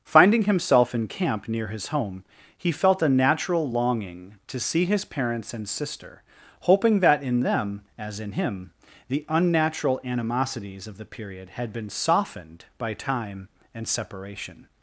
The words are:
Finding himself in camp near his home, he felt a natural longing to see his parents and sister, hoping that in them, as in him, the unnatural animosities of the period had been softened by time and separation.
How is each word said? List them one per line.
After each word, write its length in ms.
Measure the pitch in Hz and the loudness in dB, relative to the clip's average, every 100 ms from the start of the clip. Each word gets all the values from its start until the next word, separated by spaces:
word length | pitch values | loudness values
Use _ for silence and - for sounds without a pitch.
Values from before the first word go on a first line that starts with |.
Finding 400 | - 156 190 226 | 6 8 8 6
himself 500 | 196 190 - 127 123 | 2 0 4 4 6
in 140 | 120 110 | 0 -4
camp 400 | - 175 107 - | -2 -2 -2 -2
near 200 | 113 107 | -4 -4
his 200 | 110 - | -6 -4
home, 360 | 151 104 95 - - - _ | -2 -2 -6 -14 -20 -20 _
he 140 | 175 | -4
felt 300 | 156 190 185 | 2 2 4
a 80 | 151 | 2
natural 600 | 131 131 160 - 175 147 | 4 4 2 0 -2 0
longing 680 | 120 123 117 98 87 92 101 - | 0 0 0 -4 -12 -16 -20 -10
to 120 | 123 | -6
see 260 | - 160 | -2 0
his 200 | 180 208 | 2 0
parents 480 | - - 120 117 - | -2 -4 -2 -2 -6
and 140 | 113 104 | -8 -8
sister, 560 | - 143 - 87 85 _ - - _ | -6 -6 -8 -16 -20 _ -20 -20 _
hoping 380 | - 196 226 208 | 4 4 6 6
that 240 | 170 147 | 6 4
in 180 | 139 123 | 2 0
them, 400 | 156 180 104 101 - - | 2 0 -2 -6 -12 -10
as 220 | 107 101 | -8 -6
in 140 | 107 | -6
him, 380 | 101 147 98 90 _ - - _ | -2 -2 -4 -10 _ -20 -20 _
the 180 | 139 - | -6 0
unnatural 680 | 160 175 165 156 - 143 127 | 2 4 2 0 0 0 0
animosities 840 | 127 123 113 123 131 120 101 95 107 | -2 -2 0 0 0 -2 -8 -10 -12
of 100 | 95 | -12
the 80 | |
period 460 | 104 - 104 92 92 | -14 -10 -10 -10 -12
had 180 | - 120 | -8 -6
been 160 | 113 104 | -6 -8
softened 760 | - - 180 202 95 80 82 - _ | -4 0 2 0 -10 -16 -20 -20 _
by 160 | 113 | -6
time 540 | 104 - 127 104 95 95 _ _ | -4 -2 -2 -4 -10 -14 _ _
and 140 | 113 110 | -10 -6
separation. 800 | - 107 98 98 98 - 82 87 _ | -6 -6 -10 -12 -12 -14 -16 -20 _